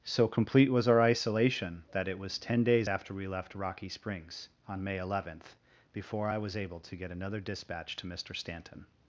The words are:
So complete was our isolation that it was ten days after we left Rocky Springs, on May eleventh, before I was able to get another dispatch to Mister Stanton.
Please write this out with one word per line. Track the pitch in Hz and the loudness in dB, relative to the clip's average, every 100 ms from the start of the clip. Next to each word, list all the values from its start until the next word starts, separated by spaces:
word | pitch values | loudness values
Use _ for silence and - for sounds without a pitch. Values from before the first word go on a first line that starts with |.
So | - - 113 | -2 4 4
complete | - 110 131 135 | 4 6 6 6
was | 123 117 | 6 6
our | 117 | 8
isolation | 113 120 117 107 127 - 90 87 82 | 8 4 2 2 2 2 -6 -8 -6
that | 95 95 | -4 -2
it | 92 | -4
was | 95 - | -6 -8
ten | - 120 | 0 2
days | 120 117 | 6 4
after | 104 98 - | 4 -2 -4
we | 98 95 | -8 -4
left | 92 - | -6 -6
Rocky | 98 95 92 95 | -6 -6 -6 -12
Springs, | - 107 95 82 - - _ - | -10 -8 -8 -10 -16 -16 _ -10
on | 95 | -6
May | 98 95 | -4 -4
eleventh, | 92 98 87 80 - - _ _ _ | -2 -2 -4 -14 -18 -20 _ _ _
before | 107 - 107 107 | -12 -6 -4 -2
I | 107 | -2
was | 104 104 | -4 -6
able | 95 85 | -6 -10
to | - 87 | -12 -10
get | 90 | -8
another | 87 98 107 | -6 -6 -6
dispatch | 98 98 - 85 82 - | -6 -10 -8 -10 -8 -10
to | 90 | -10
Mister | 87 - | -10 -10
Stanton. | - - 82 - 64 - _ | -10 -10 -10 -14 -18 -20 _